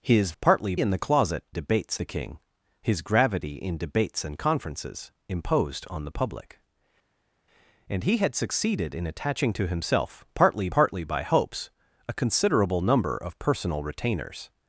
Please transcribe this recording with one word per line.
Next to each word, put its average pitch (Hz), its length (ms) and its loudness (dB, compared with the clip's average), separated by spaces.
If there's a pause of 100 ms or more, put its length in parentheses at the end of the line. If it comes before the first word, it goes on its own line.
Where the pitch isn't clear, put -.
His 104 280 4 (100)
partly 107 380 4
in 110 120 2
the 92 80 0
closet 98 500 2
debates 85 480 -2
the 87 80 -4
King: - 320 -8 (420)
his 92 220 0
gravity 101 540 0
in 85 200 -4
debates 85 480 -2
and 76 140 -6
conferences - 720 -4 (180)
imposed 90 640 -2
on 78 140 -6
the 71 80 -8
public; - 480 -6 (1300)
and 95 140 -2
he 202 140 2
had 196 180 0
succeeded 107 580 -2
in 82 140 -4
attaching 139 460 -2
to 98 140 0
himself, 85 560 -2 (120)
partly 104 360 4
partly 107 320 2
by 76 180 -4
hopes, - 480 -2 (380)
a 117 60 -6
considerable 110 680 2
number 95 340 2
of - 220 -8
personal 80 460 0
retainers. 76 680 -4 (180)